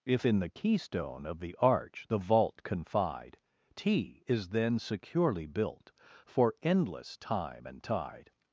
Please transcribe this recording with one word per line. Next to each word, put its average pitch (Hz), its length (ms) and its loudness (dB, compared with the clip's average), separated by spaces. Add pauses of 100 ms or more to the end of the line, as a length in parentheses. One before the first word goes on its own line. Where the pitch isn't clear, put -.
If 123 200 2
in 110 160 6
the 87 100 0
keystone 78 760 -2
of 82 120 -6
the 87 200 -8
arch - 500 2
the 110 80 0
vault 104 460 2
confide, 80 760 -4 (380)
T 175 520 -2
is 107 220 0
then 113 300 2
securely 110 680 -2
built, 90 440 -4 (340)
for 120 380 2
endless 135 540 0
time 65 520 -6
and 65 160 -12
tide. 71 480 -6 (220)